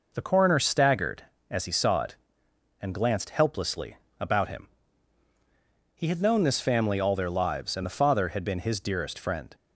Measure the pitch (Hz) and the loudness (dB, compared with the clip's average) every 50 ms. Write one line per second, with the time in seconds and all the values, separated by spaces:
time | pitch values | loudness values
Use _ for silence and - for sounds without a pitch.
0 | _ _ _ - - - 185 190 190 185 170 139 - - - - 139 139 135 101 | _ _ _ -8 -2 2 4 4 6 6 4 4 2 0 2 4 4 4 4 2
1 | 90 65 50 - - _ _ _ _ _ - 92 - 92 82 - - 113 95 76 | 0 -4 -6 -8 -16 _ _ _ _ _ -6 -6 -4 -2 -2 0 2 2 2 2
2 | 58 - - _ _ _ _ _ _ _ _ _ _ _ _ _ - 95 87 95 | 0 -4 -10 _ _ _ _ _ _ _ _ _ _ _ _ _ -8 -6 -4 0
3 | 110 120 113 95 - - - - 151 151 - - 85 - - 87 73 - - _ | 0 0 0 0 -4 -6 2 2 2 2 2 -4 -6 -6 -6 -8 -10 -10 -12 _
4 | _ _ _ _ - 87 107 104 95 - - - - _ _ _ _ _ _ _ | _ _ _ _ -2 0 0 0 0 -2 -6 -14 -14 _ _ _ _ _ _ _
5 | _ _ _ _ _ _ _ _ _ _ _ _ _ _ _ _ _ _ _ _ | _ _ _ _ _ _ _ _ _ _ _ _ _ _ _ _ _ _ _ _
6 | 170 156 175 170 190 214 233 220 185 143 - - - 139 123 117 110 104 101 98 | -4 -2 -2 0 2 2 2 4 2 2 0 0 0 2 2 2 2 2 2 2
7 | 95 98 98 95 92 87 87 92 92 87 76 69 67 - - 92 90 82 - - | 2 0 0 0 -2 -2 0 0 0 0 -2 -4 -6 -6 -6 -6 -6 -6 0 0
8 | 143 147 135 107 92 82 - 101 87 101 92 87 - 113 113 101 _ 101 98 90 | 2 2 4 2 0 0 -2 -4 -4 -2 -4 -2 -2 -4 -4 -4 _ -4 -4 -4
9 | 76 71 - - - - 87 78 64 - - _ _ _ _ | -4 -6 -8 -8 -6 -6 -6 -6 -8 -14 -20 _ _ _ _